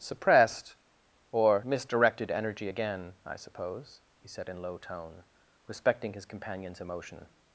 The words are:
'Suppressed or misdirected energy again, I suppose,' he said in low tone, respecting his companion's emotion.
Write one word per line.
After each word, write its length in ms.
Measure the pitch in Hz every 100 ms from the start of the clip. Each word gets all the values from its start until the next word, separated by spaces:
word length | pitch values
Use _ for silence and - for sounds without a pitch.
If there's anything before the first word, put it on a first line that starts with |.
'Suppressed 720 | - - 196 151 113 - - - _ _ _ _ _
or 320 | 117 110 101
misdirected 680 | 123 135 - 120 117 - 110
energy 380 | 87 110 104 101
again, 480 | 95 110 95 90 92 80
I 120 | -
suppose,' 640 | - - 90 98 143 - _ _
he 80 | -
said 220 | - 92
in 120 | 90
low 140 | 90 90
tone, 480 | - 90 82 85 - _ _ _ -
respecting 440 | 107 127 120 110
his 140 | 101 -
companion's 560 | 104 110 95 92 90
emotion. 460 | 90 87 - 85 95 _ _